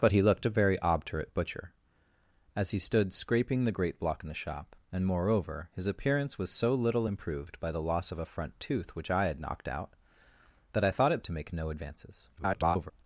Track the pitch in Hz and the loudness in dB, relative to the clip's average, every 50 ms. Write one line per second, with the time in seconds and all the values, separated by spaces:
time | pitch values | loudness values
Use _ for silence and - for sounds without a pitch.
0 | 117 110 92 101 95 104 98 - - 117 107 113 104 98 95 - - 87 85 78 | 6 6 6 8 6 6 4 4 2 0 4 4 4 4 4 4 4 2 2 2
1 | - - - 78 - - _ 87 85 - - - - - _ _ _ _ _ _ | 0 -4 -6 -6 -6 -2 _ -2 -2 -2 -6 -10 -12 -14 _ _ _ _ _ _
2 | _ _ _ _ _ _ _ _ _ _ _ 104 101 - - 98 - - - 110 | _ _ _ _ _ _ _ _ _ _ _ -2 0 0 0 -2 -2 2 4 4
3 | 101 95 - - - - 117 117 123 - 135 127 123 117 92 - 90 85 - _ | 4 4 0 -4 -2 0 2 2 2 2 0 0 2 0 2 2 0 -2 -2 _
4 | 87 82 78 - - 78 76 - - - 73 71 73 _ - - _ _ - 92 | -2 -2 -2 -2 -6 -8 -8 -8 -6 -6 -8 -8 -10 _ -20 -20 _ _ -4 0
5 | 92 95 92 87 87 104 110 104 82 - 76 76 85 - _ 95 90 101 95 - | 0 2 2 2 2 2 2 2 0 -2 -8 -8 -10 -10 _ -4 -4 -4 -4 0
6 | - 139 139 143 143 139 - - 95 - - - - 120 135 131 117 117 117 120 | 0 0 0 0 0 -4 -4 -4 -4 -4 -2 0 2 2 2 2 2 2 2 2
7 | 113 107 101 - - 87 76 71 71 - - - - 82 80 82 78 80 82 85 | 0 0 -4 -4 -4 -6 -4 -4 -6 -10 -10 -6 -6 -4 -2 -2 0 0 0 0
8 | 87 - 87 80 82 - - - 80 - - _ - - 143 107 87 - - 82 | -2 -4 -6 -6 -8 -6 -6 -6 -6 -6 -8 _ -6 -4 -2 -2 -2 -6 -10 -10
9 | 80 - 92 92 98 87 76 - 78 - - - - 69 65 76 - - _ _ | -4 0 0 2 2 0 -2 -4 -6 -8 -8 -8 -6 -6 -6 -6 -8 -10 _ _
10 | _ _ _ _ - - _ _ - - _ _ _ _ - 110 98 98 - - | _ _ _ _ -20 -20 _ _ -20 -20 _ _ _ _ 0 2 2 2 4 2
11 | 131 147 165 120 - - 85 78 76 - - 82 80 78 78 78 80 71 69 - | 2 2 2 0 -2 -6 -6 -6 -6 -6 -4 -4 -4 -4 -4 -6 -8 -10 -10 -14
12 | - - - - - - _ - - 95 92 - 90 85 82 85 - 82 _ - | -16 -16 -16 -18 -20 -20 _ -4 -2 -2 0 2 2 2 2 0 -2 -6 _ -20
13 | _ | _